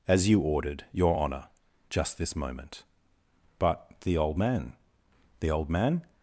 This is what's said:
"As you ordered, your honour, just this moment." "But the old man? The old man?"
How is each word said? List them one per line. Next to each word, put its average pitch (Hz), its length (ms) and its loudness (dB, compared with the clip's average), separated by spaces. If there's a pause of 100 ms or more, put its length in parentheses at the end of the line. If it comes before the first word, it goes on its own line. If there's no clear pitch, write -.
"As 92 200 4
you 104 140 6
ordered, 73 500 -2
your 85 240 4
honour, 71 340 -4 (400)
just - 280 -4
this - 180 -6
moment." 67 480 -8 (760)
"But - 420 0
the 90 160 0
old 76 220 0
man? 95 360 -2 (680)
The 80 120 0
old 78 180 -2
man?" 123 360 0 (180)